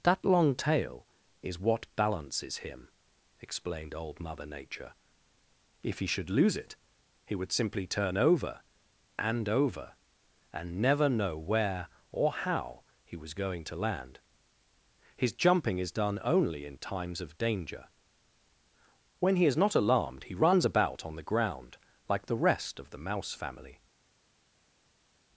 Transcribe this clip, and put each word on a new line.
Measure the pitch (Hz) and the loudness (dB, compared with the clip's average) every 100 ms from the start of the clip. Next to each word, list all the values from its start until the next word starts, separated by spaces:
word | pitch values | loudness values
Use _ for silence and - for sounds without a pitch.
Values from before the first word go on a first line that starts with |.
"That | - 185 | 4 2
long | - 180 156 | 4 6 6
tail | 135 147 151 67 62 - _ _ _ | 4 2 2 0 -8 -16 _ _ _
is | 87 85 | -8 -2
what | 101 113 - | 0 0 -2
balances | - 107 92 71 - 67 - | 0 0 0 -4 -8 -6 -8
him," | - 65 62 _ _ _ _ _ | -10 -12 -18 _ _ _ _ _
explained | - - 87 80 78 | -10 -6 -6 -6 -6
Old | 76 80 73 | -8 -8 -8
Mother | 82 76 76 | -8 -8 -8
Nature. | 73 67 - 64 - _ _ _ _ _ _ _ _ | -10 -10 -12 -12 -16 _ _ _ _ _ _ _ _
"If | - 98 | -6 -4
he | 92 | -2
should | - 85 | -2 0
lose | 104 202 90 | 4 4 2
it | - - _ _ _ _ | -8 -18 _ _ _ _
he | - | -6
would | 98 92 | -4 -2
simply | - 110 107 | -2 -2 -2
turn | 92 - 98 95 | -4 -2 0 4
over | 135 170 78 - _ _ _ _ _ - | 4 4 0 -8 _ _ _ _ _ -6
and | 110 117 101 | -2 -2 0
over | 113 143 78 60 - _ _ _ _ _ | 2 2 -2 -12 -18 _ _ _ _ _
and | - 87 90 | -8 -6 0
never | 123 143 147 | 2 4 4
know | 117 98 78 | 2 0 -2
where | 80 110 104 92 87 - _ | 0 0 2 -2 -8 -16 _
or | - 147 | 0 0
how | - 180 151 62 60 _ _ | 0 -2 -2 -4 -12 _ _
he | _ | _
was | 85 78 | -12 -10
going | - 98 87 | -6 -4 -4
to | 80 | -8
land. | 82 110 82 65 65 _ _ _ _ _ _ _ _ _ | -4 -4 -4 -10 -18 _ _ _ _ _ _ _ _ _
His | - 123 | -2 -2
jumping | - 175 180 120 92 | 2 4 4 2 -2
is | 92 | -2
done | - 104 101 | -2 -2 0
only | 120 180 123 76 | 2 2 2 -2
in | 71 69 | -8 -10
times | - 95 87 87 | -6 -6 -4 -6
of | 82 - | -8 -4
danger. | 117 104 80 60 - _ _ _ _ _ _ _ _ _ _ _ _ _ | -2 -2 -4 -10 -16 _ _ _ _ _ _ _ _ _ _ _ _ _
When | 185 | 0
he | 185 | 4
is | 170 131 | 4 4
not | 208 | 4
alarmed | 139 107 123 71 65 | 4 4 4 2 -8
he | - 92 | -10 2
runs | 160 185 | 6 6
about | 120 107 90 - 82 | 6 4 2 0 -8
on | 78 | -8
the | |
ground | 76 110 110 67 64 - _ _ - | -2 0 0 -2 -12 -20 _ _ -2
like | 101 - | -2 0
the | 117 | 2
rest | 170 101 - - | 2 2 -4 -10
of | 69 | -12
the | 71 | -8
Mouse | 85 101 - | -4 -4 -4
family. | - 73 65 67 - _ _ _ _ _ _ _ _ _ _ _ _ _ _ _ | -8 -8 -8 -16 -18 _ _ _ _ _ _ _ _ _ _ _ _ _ _ _